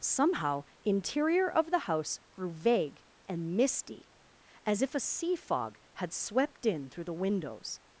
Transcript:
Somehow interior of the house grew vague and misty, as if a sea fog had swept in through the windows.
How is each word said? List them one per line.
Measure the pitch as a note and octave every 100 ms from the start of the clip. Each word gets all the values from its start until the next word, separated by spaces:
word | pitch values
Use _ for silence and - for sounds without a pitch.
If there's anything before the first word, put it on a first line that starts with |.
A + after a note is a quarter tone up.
Somehow | - - D4+ D#4+ D3+ C#3+ - -
interior | G#3+ G3 - D4 D#4 F4 F#4
of | - D#4+
the | D#4
house | A#3 D#3+ D#3 - -
grew | - F3+
vague | D#3+ F#3+ A#3 D3+ - - - -
and | E3+ E3
misty, | F#3 C4+ - - - - - - - - -
as | - G#3
if | C4
a | C#4+
sea | - - E4+
fog | F4 - C#3 A2+ - -
had | - F3
swept | - - A3 C#4+ -
in | A#3 D#3+ C#3
through | -
the | E3+
windows. | E3 F#3+ G3+ D3+ G#2+ - - _ _